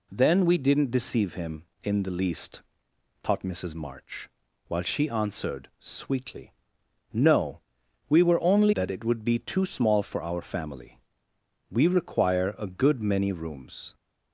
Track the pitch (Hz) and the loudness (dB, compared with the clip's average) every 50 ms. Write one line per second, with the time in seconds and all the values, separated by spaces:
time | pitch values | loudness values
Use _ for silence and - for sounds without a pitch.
0 | _ _ 107 104 127 151 170 190 185 170 180 156 127 139 139 147 147 120 113 127 | _ _ 0 2 4 4 4 4 4 4 2 2 4 2 2 2 2 0 0 0
1 | - - - 117 104 87 - 92 85 82 80 76 - _ _ _ - 101 101 104 | 0 2 2 0 0 0 -2 -6 -6 -6 -6 -10 -12 _ _ _ -4 -2 0 0
2 | 95 92 92 87 95 90 85 - - - - - _ _ _ _ _ _ _ _ | 0 -2 -2 0 0 -2 -2 -4 -8 -12 -12 -14 _ _ _ _ _ _ _ _
3 | _ _ _ _ - - - - - 92 90 - - 85 78 82 76 69 67 67 | _ _ _ _ -2 -2 -2 0 -2 -6 -4 -4 -6 -6 -6 -8 -8 -10 -10 -14
4 | _ _ - - - - _ _ _ _ _ _ _ _ 85 87 87 - - - | _ _ -14 -14 -14 -16 _ _ _ _ _ _ _ _ -4 -4 -2 -4 -2 -2
5 | 147 139 120 110 107 104 - - - 85 71 67 - - _ _ - - - - | -2 -2 0 -2 -2 -2 -2 -4 -4 -4 -6 -6 -10 -18 _ _ -8 -6 -6 -6
6 | - - 139 131 - - - 69 65 - _ _ _ _ _ _ _ _ _ _ | -2 -2 -4 -4 -4 -10 -14 -14 -16 -16 _ _ _ _ _ _ _ _ _ _
7 | _ _ - 110 139 160 151 107 80 71 69 - _ _ _ _ _ _ _ _ | _ _ 0 4 4 6 6 4 2 -2 -8 -14 _ _ _ _ _ _ _ _
8 | _ _ 147 165 175 170 175 - - 175 196 208 208 208 208 - 92 - 92 - | _ _ 4 4 6 4 2 2 4 4 4 4 4 4 2 0 -2 -2 -4 -4
9 | 113 113 120 113 107 120 117 117 _ - - 190 190 - - - 120 110 107 104 | -2 -2 -2 0 0 0 0 0 _ -4 -2 -2 -2 -2 0 0 2 4 4 2
10 | 101 - - 90 73 85 87 87 - - - 90 78 76 71 64 62 - - _ | 0 -2 -6 -6 -4 -2 -4 -4 -6 -4 -6 -6 -4 -6 -8 -12 -14 -18 -20 _
11 | _ _ _ _ _ _ _ _ _ _ _ _ _ _ - 113 143 180 180 180 | _ _ _ _ _ _ _ _ _ _ _ _ _ _ 0 2 2 4 2 0
12 | - - - - 98 92 92 90 92 98 107 - 110 95 92 - 131 147 147 123 | -2 0 0 2 2 4 4 2 0 0 -2 -6 -8 -8 -2 2 2 2 2 2
13 | 107 104 101 98 98 98 95 82 80 80 76 67 64 62 - - - - - _ | 0 0 2 2 2 0 -2 -2 -6 -8 -8 -10 -14 -12 -12 -12 -12 -12 -16 _
14 | _ _ _ _ _ _ | _ _ _ _ _ _